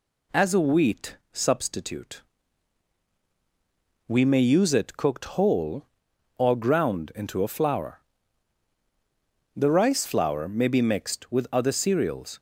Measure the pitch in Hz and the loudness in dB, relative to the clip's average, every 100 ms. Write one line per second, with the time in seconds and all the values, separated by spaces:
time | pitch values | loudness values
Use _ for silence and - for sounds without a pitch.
0 | _ _ _ 156 196 196 147 160 135 - | _ _ _ -2 2 2 4 4 2 0
1 | - - _ - - 127 - - - 76 | -12 -18 _ -4 0 0 -2 -8 -10 -12
2 | 62 - _ _ _ _ _ _ _ _ | -12 -20 _ _ _ _ _ _ _ _
3 | _ _ _ _ _ _ _ _ _ _ | _ _ _ _ _ _ _ _ _ _
4 | - 117 131 135 123 156 196 131 - - | -2 2 4 4 4 4 4 0 -2 -2
5 | 147 127 - - 202 107 78 85 _ _ | -2 -2 -8 -2 0 0 -2 -8 _ _
6 | _ _ _ - 127 123 113 160 147 90 | _ _ _ 0 0 2 2 2 0 -2
7 | 78 - 104 95 104 - 151 123 69 - | -8 -10 -6 -2 -4 -2 -2 -2 -6 -14
8 | _ _ _ _ _ _ _ _ _ _ | _ _ _ _ _ _ _ _ _ _
9 | _ _ _ _ _ - 139 170 240 269 | _ _ _ _ _ 0 2 4 2 0
10 | - 107 78 76 82 107 127 127 117 98 | -2 0 0 -2 -4 0 2 2 2 0
11 | - - - 123 123 127 127 131 196 185 | -4 -12 -4 -4 0 0 0 -2 -2 0
12 | 92 67 65 - | -2 -4 -12 -16